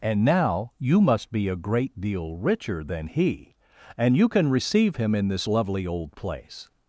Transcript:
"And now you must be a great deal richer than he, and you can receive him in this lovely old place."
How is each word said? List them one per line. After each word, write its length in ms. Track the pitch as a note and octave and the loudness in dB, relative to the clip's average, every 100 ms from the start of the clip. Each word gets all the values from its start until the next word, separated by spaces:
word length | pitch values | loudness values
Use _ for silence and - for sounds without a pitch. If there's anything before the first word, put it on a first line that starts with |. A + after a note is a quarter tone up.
"And 240 | A2 G#2+ | 0 2
now 460 | A#2+ F#3 C#3 F2+ A#2+ _ | 4 4 2 -2 -6 _
you 200 | B2+ F#3 | 2 4
must 320 | F3+ A2 - | 4 2 0
be 160 | A2 G2 | -2 -2
a 80 | |
great 460 | F2+ F#2 A#2 C3 - | -2 -2 -2 -2 -6
deal 360 | G2+ F#2+ D#2+ E2 | -4 -4 -6 -4
richer 460 | B2 A3+ - E2+ | -2 -2 -4 -6
than 220 | D2+ E2+ | -4 -6
he, 480 | D#2+ D3+ F3 E2+ - _ _ _ - | -4 -2 -2 -2 -12 _ _ _ -18
and 220 | - A#2+ C3 | -2 2 4
you 120 | A3+ | 4
can 200 | G#3 D3+ | 4 2
receive 460 | C3 - G#3 A3 | 0 2 2 2
him 180 | D#3 A2 | 0 0
in 140 | G#2+ G2 | 0 0
this 200 | F#2+ - | -2 0
lovely 400 | A2 G2+ G2 F2+ | 0 0 -4 -4
old 300 | E2+ D#2 - | -6 -8 -10
place." 540 | G2 D2 - - - _ | -8 -8 -12 -20 -20 _